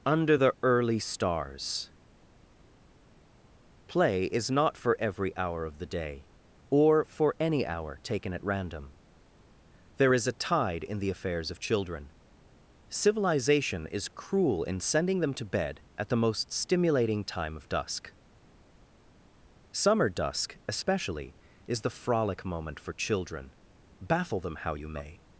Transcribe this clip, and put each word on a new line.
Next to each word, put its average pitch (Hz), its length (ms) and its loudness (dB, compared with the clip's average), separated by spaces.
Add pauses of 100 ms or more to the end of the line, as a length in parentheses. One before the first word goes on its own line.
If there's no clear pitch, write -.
UNDER 156 320 4
THE 131 200 6 (100)
EARLY 120 340 4
STARS 78 920 -4 (1900)
Play 117 380 2
is 110 260 -2
not 143 280 2
for 120 200 2
every 98 380 -2
hour 85 300 -4
of 76 120 -10
the 87 80 -6
day, 76 440 -6 (400)
or 156 340 6
for - 340 0
any 156 280 2
hour 80 360 -6
taken 98 300 -4
at 87 100 -6
random. 82 520 -4 (1040)
There 131 160 6
is 123 160 4
a 123 100 -4
tide 101 460 0
in 104 160 -6
the 98 100 0
affairs 85 400 -4
of 85 80 -10
children. 87 540 -2 (760)
Civilization 147 1000 2
is - 260 -6
cruel 147 480 2
in 92 160 -2
sending 180 400 0
them 143 160 0
to 117 100 -8
bed 82 360 -2 (180)
at 101 120 -6
the 117 120 4
most 113 300 0
stimulating 127 720 2
time 78 320 -6
of 73 120 -16
dusk. - 460 -4 (1600)
Summer 202 360 2
dusk, - 500 -4 (100)
especially, 78 680 -4 (320)
is 113 140 -2
the - 180 -4
frolic 113 460 0
moment 80 340 -6
for - 140 -10
children, 82 580 -4 (500)
baffle 160 380 -2
them 82 160 -4
how 78 200 -6
you 76 180 -8
may. 76 320 -12 (180)